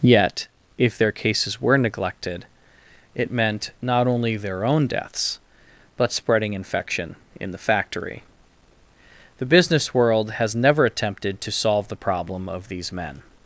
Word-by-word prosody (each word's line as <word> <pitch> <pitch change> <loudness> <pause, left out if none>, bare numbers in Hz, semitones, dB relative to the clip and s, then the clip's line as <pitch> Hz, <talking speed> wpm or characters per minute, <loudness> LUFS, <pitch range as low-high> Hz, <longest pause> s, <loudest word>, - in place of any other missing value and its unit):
Yet, 125 -1 +5 0.3
if 120 -2 +2
their 110 -2 +3
cases 110 -1 0
were 135 - +5
neglected 95 -7 -3 0.7
it - - -3
meant 110 -3 -1
not 125 0 +2
only 120 -3 0
their 100 0 -5
own 145 +2 +3
deaths, - - -2 0.6
but - - +1
spreading 110 -2 +1
infection 95 -1 -4 0.2
in - - -8
the - - -11
factory. - - -2 1.2
The 130 - -4
business 165 0 +5
world 110 -3 +3
has 115 -1 -1
never 145 +6 +5
attempted 100 -2 -3
to 105 - -5
solve 105 -1 +2
the - - -9
problem 90 +1 -4
of 90 0 -10
these 90 -2 -7
men. 80 -7 -10
110 Hz, 145 wpm, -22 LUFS, 95-125 Hz, 1.2 s, Yet